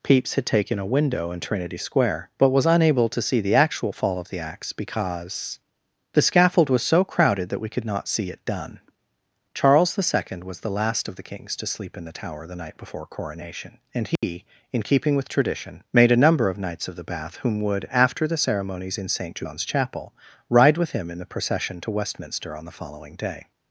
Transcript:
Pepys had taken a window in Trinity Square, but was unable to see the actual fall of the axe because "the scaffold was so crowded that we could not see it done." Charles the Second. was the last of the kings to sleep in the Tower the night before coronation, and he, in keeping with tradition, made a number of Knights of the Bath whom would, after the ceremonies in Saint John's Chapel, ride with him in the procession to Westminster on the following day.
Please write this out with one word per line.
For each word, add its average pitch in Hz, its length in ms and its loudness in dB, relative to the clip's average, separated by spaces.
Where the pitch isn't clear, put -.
Pepys 131 300 4
had 135 120 -2
taken 104 340 0
a 98 60 -4
window 107 460 0
in 90 80 -6
Trinity 87 380 -4
Square, 95 600 0
but 135 120 6
was 131 160 4
unable 160 440 4
to 117 120 -2
see 123 180 0
the 101 160 2
actual 131 380 2
fall 92 260 -2
of 90 100 -10
the 92 100 -6
axe 82 340 -8
because 92 840 -6
"the 147 100 6
scaffold 175 480 4
was 123 100 4
so 170 220 2
crowded 101 460 2
that 101 120 -4
we 107 80 -6
could 113 160 -4
not 104 220 -4
see 92 240 -4
it - 120 -14
done." 82 360 -6
Charles 147 400 6
the - 80 -2
Second. 92 420 -2
was 92 180 -8
the 104 120 -4
last 107 340 -2
of 95 100 -10
the - 120 -14
kings 98 260 -10
to 107 120 -8
sleep - 280 -8
in 87 100 -8
the 80 140 -12
Tower 80 280 -8
the 87 80 -10
night 85 220 -10
before - 280 -10
coronation, 82 720 -10
and 117 140 -2
he, 90 360 -4
in 117 100 0
keeping 143 340 2
with 139 140 -2
tradition, 90 540 -4
made 120 180 8
a 120 60 6
number 135 320 4
of 98 80 -4
Knights 90 300 -6
of 90 80 -10
the 87 80 -10
Bath 82 400 -6
whom 107 180 0
would, 101 300 -2
after 127 360 2
the 160 100 -2
ceremonies 98 600 -2
in 95 100 -6
Saint 87 280 -6
John's 78 300 -8
Chapel, - 480 -4
ride 135 300 8
with 175 140 -2
him 87 180 -4
in 85 80 -8
the 90 80 -8
procession 95 540 -4
to - 100 -4
Westminster 82 680 -6
on 78 80 -10
the 82 120 -14
following 76 380 -12
day. 92 300 -8